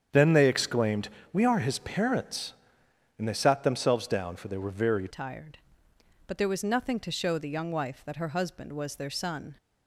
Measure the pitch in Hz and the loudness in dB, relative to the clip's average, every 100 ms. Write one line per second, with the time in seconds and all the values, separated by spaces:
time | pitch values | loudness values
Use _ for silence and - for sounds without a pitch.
0 | _ 143 151 160 139 123 - 120 110 104 | _ 6 8 8 6 4 0 2 2 0
1 | - - - 180 247 226 139 - - - | -4 -12 -6 0 2 2 0 -4 -6 -2
2 | 240 247 - - - - _ _ _ _ | 0 0 -4 -10 -10 -14 _ _ _ _
3 | _ - 110 101 143 135 143 123 135 120 | _ -6 -4 4 4 4 2 2 2 2
4 | - 104 87 90 101 95 98 95 113 104 | 0 -2 -2 -8 -8 -6 -6 0 2 2
5 | 92 - 135 120 156 - _ _ _ _ | -2 -8 -10 -10 -16 -20 _ _ _ _
6 | _ _ - 190 202 190 208 247 247 233 | _ _ -12 -2 0 0 0 -2 -2 -4
7 | - 151 180 160 147 156 165 160 131 123 | -4 -4 -2 -2 -4 -6 -4 -4 -4 -8
8 | - 151 165 170 180 - - 147 147 - | -12 -8 -4 -2 -4 -6 -12 -8 -8 -8
9 | 143 - 180 151 117 143 _ _ | -8 -6 -6 -6 -10 -18 _ _